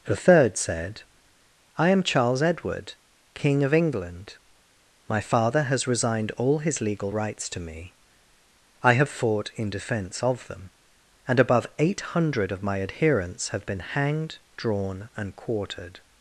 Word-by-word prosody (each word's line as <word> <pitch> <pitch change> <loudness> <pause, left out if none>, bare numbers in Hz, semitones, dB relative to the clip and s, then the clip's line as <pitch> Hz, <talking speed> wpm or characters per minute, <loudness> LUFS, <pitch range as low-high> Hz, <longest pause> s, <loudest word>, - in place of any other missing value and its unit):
The - - 0
third - - +7
said: 85 +6 -4 0.7
"I 160 +4 +4
am 190 0 +5
Charles 130 -7 +2
Edward, 175 - -2 0.4
King 140 -1 +2
of 135 - +1
England; 100 - 0 0.7
my 110 -1 0
father 115 +8 +2
has 135 -3 0
resigned 115 -3 0
all 140 +6 +1
his 155 -2 -1
legal 105 -3 -3
rights 105 0 -4
to - - -7
me. 80 +1 -13 0.9
I 125 0 +8
have 140 +3 +4
fought 110 -6 -2
in 110 -4 -5
defence 100 0 -5
of 125 -1 -1
them; 95 0 -14 0.6
and - - +1
above - - +5
eight 165 +7 +1
hundred 155 - -1
of 100 -1 -7
my 100 -1 -2
adherents 95 - 0
have 105 -2 -6
been 100 -1 -6
hanged, 145 - -3 0.2
drawn, 100 -2 -4
and 100 -2 -8
quartered. 105 -5 -7
115 Hz, 150 wpm, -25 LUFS, 100-145 Hz, 0.9 s, I